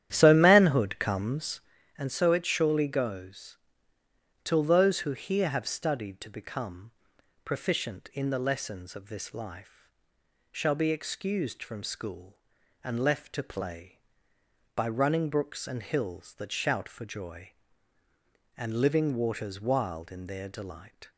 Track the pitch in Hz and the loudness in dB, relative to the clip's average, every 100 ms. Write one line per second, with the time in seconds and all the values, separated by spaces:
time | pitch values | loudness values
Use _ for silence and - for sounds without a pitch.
0 | _ - 156 156 175 202 185 135 98 - | _ 8 10 10 10 10 8 4 0 -2
1 | - 98 104 143 - - _ _ _ - | -2 -2 -2 -4 -6 -10 _ _ _ -8
2 | 135 - 175 175 170 - 156 151 147 135 | -8 2 2 2 0 2 2 4 2 0
3 | 120 95 92 - - - _ _ _ _ | -2 -4 -12 -16 -20 -20 _ _ _ _
4 | _ _ _ _ - 160 151 175 196 185 | _ _ _ _ 0 0 4 6 6 2
5 | 147 131 - 196 175 131 - - 160 139 | -4 -6 -2 0 0 -2 -4 -4 -2 -2
6 | 104 95 110 104 - 135 110 87 107 _ | -6 -10 -12 -12 -8 -8 -6 -10 -16 _
7 | _ _ _ _ - 143 - 170 - 95 | _ _ _ _ -8 -4 -2 -2 -4 -10
8 | - - 139 131 131 139 - 95 90 101 | -12 -6 -2 0 -2 -2 -6 -10 -10 -14
9 | 101 104 - 117 107 87 - _ _ _ | -10 -10 -8 -10 -10 -12 -16 _ _ _
10 | _ _ _ _ _ - 156 147 160 156 | _ _ _ _ _ -4 -2 2 0 0
11 | - - 190 202 131 - - 107 101 - | -6 -6 -4 -2 -2 -6 -10 -8 -8 -6
12 | 110 87 90 _ _ _ _ _ 131 117 | -8 -8 -16 _ _ _ _ _ -6 0
13 | 135 143 - - - - 92 85 87 _ | 0 0 -4 -8 -6 -6 -6 -8 -16 _
14 | _ _ _ _ _ _ _ - 113 113 | _ _ _ _ _ _ _ -4 -2 0
15 | 139 165 156 147 147 - - 123 - 147 | 2 2 0 -2 -2 -10 -10 -10 -2 -2
16 | 101 87 - - 104 - - 113 - - | -2 -8 -16 -12 -8 -2 0 -2 -4 -14
17 | 110 107 90 85 92 _ _ _ _ _ | -12 -10 -10 -12 -18 _ _ _ _ _
18 | _ _ _ _ _ - 117 113 139 156 | _ _ _ _ _ -8 -4 2 2 4
19 | 156 120 117 104 104 95 110 135 101 82 | 0 0 -2 -2 -8 -6 0 0 0 -6
20 | 85 92 92 95 98 104 95 80 98 _ | -10 -12 -8 -8 -8 -10 -10 -12 -16 _
21 | - | -20